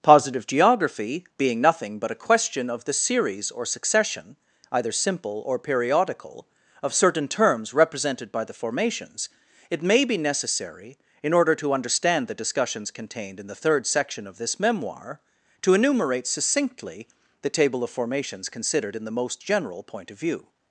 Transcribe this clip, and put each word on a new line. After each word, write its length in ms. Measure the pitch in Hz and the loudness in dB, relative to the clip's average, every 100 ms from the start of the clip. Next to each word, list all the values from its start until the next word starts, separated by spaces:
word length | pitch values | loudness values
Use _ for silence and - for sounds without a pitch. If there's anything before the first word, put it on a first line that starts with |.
Positive 440 | - 151 139 123 - | 12 10 8 -6 -2
geography 760 | 135 196 247 151 - 107 160 _ - | 4 4 4 -2 -4 -8 -8 _ -2
being 240 | 135 117 | 0 4
nothing 380 | 139 - 107 107 | 4 4 -8 -6
but 100 | 113 | -6
a 140 | 113 | -8
question 480 | - 226 - 139 123 | 2 2 2 -4 -4
of 140 | 120 | -6
the 80 | - | -4
series 580 | 139 - 247 147 98 101 | -2 0 0 0 -4 -8
or 160 | 120 117 | -6 -6
succession 680 | - - 220 208 - 90 139 _ _ _ | -4 0 2 2 -6 -12 -20 _ _ _
(either 200 | 127 101 | -2 -2
simple 520 | - 104 90 104 104 | -2 -2 -2 -6 -8
or 140 | 131 127 | -4 -6
periodical) 880 | - 131 120 151 185 127 76 - _ _ _ _ | -2 -2 2 2 0 -4 -14 -18 _ _ _ _
of 100 | 143 | -4
certain 360 | - 185 160 143 | 2 2 2 -6
terms 440 | - 214 120 107 | 2 2 2 -2
represented 600 | 131 160 143 143 127 113 | 4 4 4 -4 -4 -6
by 120 | 117 | -6
the 100 | 110 | -6
formations, 760 | - 113 127 226 - - - - _ _ _ _ | -6 -6 -2 -2 -4 -10 -10 -12 _ _ _ _
it 140 | 160 | -4
may 200 | 180 233 | 2 2
be 140 | 254 208 | 2 0
necessary, 800 | 147 143 117 - 90 82 107 139 _ _ | -2 -2 -4 -6 -8 -12 -20 -20 _ _
in 120 | 151 | 2
order 200 | 175 160 | 4 4
to 200 | 156 147 | 2 0
understand 540 | 135 120 - 170 165 117 | -2 -2 0 2 0 -2
the 60 | |
discussions 560 | 107 110 - 123 110 104 | -6 -4 -2 -2 -4 -10
contained 500 | - 113 123 98 95 | -12 -12 -10 -12 -12
in 60 | |
the 160 | 101 101 | -14 -4
third 240 | 156 147 | 0 0
section 400 | 113 147 139 - | 2 -2 -2 -8
of 140 | 101 90 | -12 -8
this 200 | 117 - | -8 -2
memoir, 600 | 208 220 107 64 107 147 _ _ _ _ | 0 0 -6 -10 -14 -16 _ _ _ _
to 140 | - | 4
enumerate 500 | 185 269 254 151 127 | 6 6 4 2 0
succinctly 840 | - - - 285 277 - 95 95 - _ _ _ | -2 -4 0 0 -2 -6 -14 -14 -18 _ _ _
the 60 | 143 | -4
table 340 | - 143 127 | 2 2 2
of 80 | 117 | -4
formations 580 | - 117 139 131 98 95 | -4 -2 -4 -6 -10 -12
considered 460 | 123 110 156 107 | -8 -2 -2 -2
in 100 | 110 | -8
the 140 | 110 117 | -6 -4
most 200 | 123 - | -4 -6
general 440 | - 202 120 87 | -2 -2 -2 -10
point 260 | - 104 90 | -12 -14 -14
of 100 | 101 | -6
view. 280 | 165 107 - _ _ | -4 -4 -8 _ _